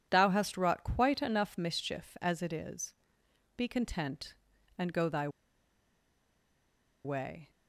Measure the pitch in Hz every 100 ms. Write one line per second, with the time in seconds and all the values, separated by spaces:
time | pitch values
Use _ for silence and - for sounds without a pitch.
0 | _ 185 196 196 196 - 180 - - -
1 | 254 277 277 214 208 - 170 - - -
2 | - - 180 170 175 160 180 175 - _
3 | _ _ _ _ _ - 240 254 233 -
4 | 143 147 - - _ _ _ - 180 170
5 | 165 151 147 - _ _ _ _ _ _
6 | _ _ _ _ _ _ _ _ _ _
7 | 139 135 139 165 147 _